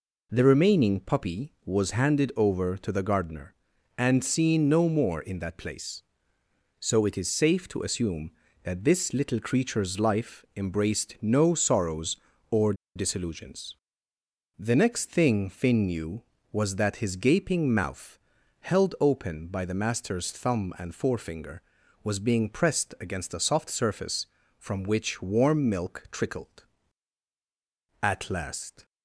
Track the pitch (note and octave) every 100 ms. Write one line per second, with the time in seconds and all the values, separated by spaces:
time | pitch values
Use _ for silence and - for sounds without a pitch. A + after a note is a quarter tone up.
0 | _ _ _ A2 C3+ C3+ F#3+ G3 G#2+ G2
1 | - C#3 F#2+ F2 D3 _ - F#2+ F#2+ G#2
2 | C#3 D3 C3 - G#2 F#2 F#2 F#2 - G2
3 | F#2+ G2 E2+ D#2 C#2+ _ _ _ _ -
4 | B2 C3 - - D#3+ D#3+ D3 D#3+ E3+ D#3
5 | A2 D#2 G2 F#2 E2+ - - C#2 - -
6 | _ _ _ _ _ _ _ _ - A2+
7 | G#2 F#2+ F2+ - D#3 F#3 - - - -
8 | A#2 D#2+ E2 _ _ _ F2+ F#2 A2+ F3
9 | - B2+ C#3+ A2+ - B2+ B2+ A2 F#2 F#2+
10 | A2 G#2 - - _ - G2 G2+ G#2 G2+
11 | - - G#2+ C3 E3 D#3+ - A#2 E2 D#2
12 | D#2+ - _ _ _ A2 G#2+ G2 _ -
13 | G2 G2 E2+ D#2+ - - - - _ _
14 | _ _ _ _ _ - G#2+ A#2+ A#3+ A#3+
15 | - - D#3 G#2 F#2+ - B2+ A#2 G2 E2
16 | D#2+ G#2+ _ _ _ G#2 G#2 F#2+ G#2 -
17 | G#2 F#2 B2 F#3 - F3+ D3 A2 C#2+ -
18 | - - _ _ _ _ - F3+ G3 -
19 | D3 C3 F#2+ D#2 E2 F#2 F2+ F#2 G#2+ A#2
20 | - F#2 - - B2+ A#2+ F#2 - F2 -
21 | C3+ A#2 - D#2+ D2 D#2 _ _ _ _
22 | A2 G2+ A2 A#2 G#2+ - E3 - - -
23 | F2+ F#2 - F2 - D#3 - - A#2 -
24 | - - - _ _ _ - G2 F#2+ A2
25 | - - F#2 A2 C#3 D#3 C3 F#2+ F2+ -
26 | - - A2 - - - _ _ _ _
27 | _ _ _ _ _ _ _ _ _ _
28 | G#2 F#2+ - F#2 D2 - - - _ _